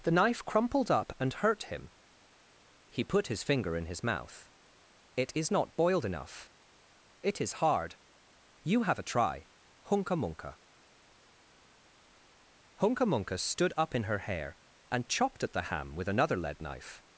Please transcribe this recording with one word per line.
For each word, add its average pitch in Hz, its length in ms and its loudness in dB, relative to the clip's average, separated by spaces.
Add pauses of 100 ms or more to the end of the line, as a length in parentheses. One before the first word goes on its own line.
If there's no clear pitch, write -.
The 165 80 2
knife 202 320 4
crumpled 240 460 2
up 113 300 2
and 131 140 2
hurt 214 300 2
him; - 280 -10 (960)
he - 140 -2
put 196 240 0
his 107 160 -2
finger 104 320 2
in 85 100 -2
his 87 180 -6
mouth. 95 460 -6 (680)
"It 127 200 -2
is 160 160 -2
not 175 240 0
boiled 175 300 4
enough; 85 440 -6 (720)
it - 180 -2
is - 220 -4
hard. 98 360 2 (680)
You 226 200 2
have 175 140 2
a 95 60 -8
try, 78 440 0 (380)
Hunca 196 300 0
Munca." 82 420 -4 (2250)
Hunca 247 280 2
Munca 107 320 0
stood - 400 0
up 160 160 0
in 120 100 0
her 101 160 0
hair, 80 380 -6 (340)
and 123 160 -2
chopped - 360 0
at - 100 -4
the 87 160 -2
ham 71 260 -4
with 90 120 -2
another 120 280 2
lead 78 280 -4
knife. 67 420 -12 (140)